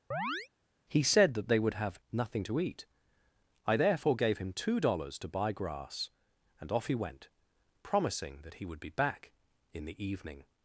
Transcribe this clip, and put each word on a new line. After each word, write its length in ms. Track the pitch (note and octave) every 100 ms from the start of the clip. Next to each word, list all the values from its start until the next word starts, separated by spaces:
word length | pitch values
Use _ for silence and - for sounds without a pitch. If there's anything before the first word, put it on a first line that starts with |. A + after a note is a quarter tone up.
| _ C#5+ - G#5 - _ _ _ _
He 140 | D3+
said 320 | C#3 G#3+ F#3
that 140 | A2 -
they 100 | A2+
would 160 | A2
have 260 | G2+ G#2 - _
nothing 320 | A#2 A#2 A2+
to 140 | F#2 B2
eat, 280 | E3+ - - _ _ _ _ _ _ _ -
I 100 |
therefore 400 | A2+ F3+ E3 D#3
gave 240 | A#2+ A2+ G#2
him 160 | F#2+
two 260 | - - A#3
dollars 380 | D3 F2 C#2+ -
to 100 | F2
buy 240 | F#2+ G#2+
grass, 580 | G2+ F2+ D2 C2+ - - _ _ _ _ _
and 120 | -
off 140 | A2+ -
he 80 |
went, 340 | B2 F2+ C2+ - _ _ _ _ _
promising 600 | - G3+ C#3+ - D2+ C#2
that 120 | D#2+ -
he 100 | F#2
would 140 | D#2+
be 100 | F2+
back 420 | - C#3 - - _ _ _ _
in 120 | E2 D2+
the 180 | G2
evening. 420 | G2 G2 D#2+ C#2 - _